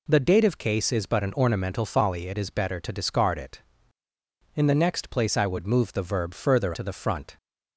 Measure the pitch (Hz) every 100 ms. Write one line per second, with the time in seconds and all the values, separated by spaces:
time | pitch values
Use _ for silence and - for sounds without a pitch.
0 | - 147 131 208 208 - 113 110 - 117
1 | 98 113 98 - 123 104 92 95 110 135
2 | 104 87 90 98 95 - 95 90 - 101
3 | - - 101 80 67 - _ _ _ _
4 | _ _ _ _ _ - 147 143 175 -
5 | - 131 113 117 101 90 90 123 113 -
6 | 90 98 87 - - 131 98 80 98 -
7 | - 82 - - _ _ _